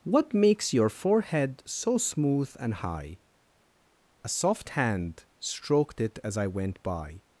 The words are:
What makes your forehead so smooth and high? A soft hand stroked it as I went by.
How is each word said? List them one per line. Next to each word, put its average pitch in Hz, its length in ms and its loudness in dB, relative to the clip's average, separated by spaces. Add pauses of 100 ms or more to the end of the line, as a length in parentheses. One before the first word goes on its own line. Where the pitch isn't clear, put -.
What 262 300 2
makes 208 400 4
your 110 160 6
forehead 156 760 0
so - 320 0
smooth 143 600 0
and 117 140 -2
high? 82 460 -6 (1040)
A 120 60 -8
soft - 400 0
hand 95 560 -2 (140)
stroked - 640 -2
it 110 220 -2
as 104 140 -4
I 104 100 0
went 95 340 -4
by. 82 400 -6 (200)